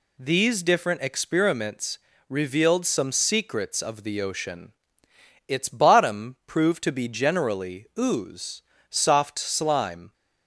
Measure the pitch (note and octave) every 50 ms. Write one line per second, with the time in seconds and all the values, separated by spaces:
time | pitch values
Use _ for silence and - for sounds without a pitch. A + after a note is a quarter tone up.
0 | _ _ _ - C3 C3+ E3+ F#3 G#3 A#3+ A#3+ F#3+ E3+ E3+ F3 E3+ - F3 F3 C#3+
1 | C3+ C3+ - - - _ E3 F3 G3+ G3+ D#3 A#2 G#2+ G#2+ G#2+ - - - - -
2 | _ _ _ _ _ _ C3 C#3+ D3+ C3+ B2+ D#3 D#3 D#3+ F3 F3+ F3+ - - -
3 | C3+ C3+ B2+ - - - G#3+ A3 G3+ - - A2 F#2+ - - - - A2+ A2 A2
4 | G2+ A2 G#2 G2+ G2 G2 F#2 - - - F2 F2 F2 A2 _ _ _ _ _ _
5 | _ _ _ _ - - _ _ _ - C3+ C3 - - - A2+ D3+ D#3+ G3+ A#3+
6 | F#3 A#2+ G#2 G#2 G#2+ B2 B2+ _ _ - - D#3+ D#3+ E3 E3+ - - E3+ C#3 C3
7 | B2 A#2+ A2+ G#2+ C3 D3 F3+ F#3 D3 A2+ G#2 F#2+ F#2+ F#2 F#2 F#2+ A2 _ _ -
8 | B3+ C4 G3 A#2+ F#2 - F2 F2 - - - - _ _ _ _ _ _ - -
9 | - D#3+ D3 C#3+ D3 - _ - - - - - D#3+ D#3 D3+ C3+ A2+ F#2 E2+ E2+
10 | F2+ - _ _ _ _ _ _ _